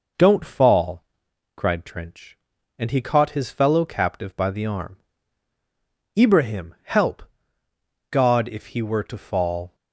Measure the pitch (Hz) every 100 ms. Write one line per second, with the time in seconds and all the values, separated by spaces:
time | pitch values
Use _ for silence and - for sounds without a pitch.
0 | _ - 180 196 - - 127 95 85 90
1 | _ _ _ _ _ - 95 85 - 87
2 | 82 - - _ _ _ _ _ 117 135
3 | - 151 147 143 127 - 139 160 165 -
4 | 90 - 95 - 95 98 107 98 98 98
5 | _ _ _ _ _ _ _ _ _ _
6 | _ - 240 190 117 104 85 _ - 214
7 | 175 - - _ _ _ _ _ _ _
8 | _ 139 127 120 110 107 - 120 110 110
9 | 101 101 - 95 87 87 90 _ _